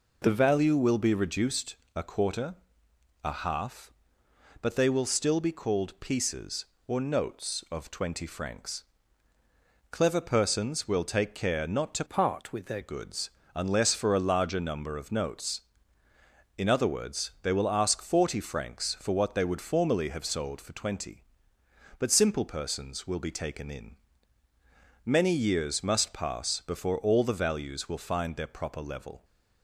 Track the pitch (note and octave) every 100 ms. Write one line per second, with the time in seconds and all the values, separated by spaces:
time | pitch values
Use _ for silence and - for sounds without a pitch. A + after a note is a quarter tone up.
0 | _ _ A#2 A2 C3 D3 D#3 D3 A#2+ A#2+
1 | A2+ G2+ F#2+ F#2+ B2 - - - _ E2
2 | - - G2 G#2+ C#3+ F3+ _ _ _ _
3 | _ _ D2+ D2+ F2 D#2 A2+ - - _
4 | _ _ _ _ - - A#2+ - C3 C3
5 | B2 - D3+ D#3+ E3 D#3+ A2+ G2+ F#2 -
6 | - C3 - C2 G1+ - - _ - B2
7 | C3+ C#3+ D2 - - - - E2 - -
8 | F2 D#2+ E2 - C#2 G#1+ - - _ _
9 | _ _ _ _ _ _ _ _ _ -
10 | E3 E3+ - A#2 G#2 - A2 D3+ - F#2+
11 | E2+ G#2 G#2 - G2 D#2+ D#2 A2 D3+ -
12 | D3+ - E3 E2 - A#2 F#2 G#2+ F2+ C#2
13 | G1+ - - _ _ - F#2+ G2+ A2+ -
14 | A2 G2 F#2+ F#2 F2+ F#2 E2+ D2+ D2 D2
15 | D2 A2 E2 - - - _ _ _ _
16 | _ _ _ _ _ - G2 C3 A2+ B1+
17 | B1 - - - F#2 F#2+ G#2 G#2+ G#2+ -
18 | - E3+ F3 A2 - D#2+ B1 - - -
19 | - F#2+ G2+ - F2+ F2 - D#3+ E3+ G#2
20 | D2+ D#2 - E2 C#2 C#2 - - G#2 G2
21 | - - _ _ _ _ _ _ - -
22 | B2+ - G#3+ G3+ A2 D#2+ C#2+ - C2+ C2
23 | - F2+ E2 - D#2+ - C#2+ C#2 A1 -
24 | _ _ _ _ _ _ _ _ - _
25 | A#2 D3+ F#3 E3 G#2+ F2 D2+ - F#2+ G#2+
26 | - - D#2 A#1+ - - - F2 F#2 F#2
27 | G#2 A2+ B2 F#2+ E2+ D#2 C#2+ C2+ - E2
28 | - F2 E2+ D#2 D2+ - D#2+ D#2+ D2 C2
29 | - - _ _ _ _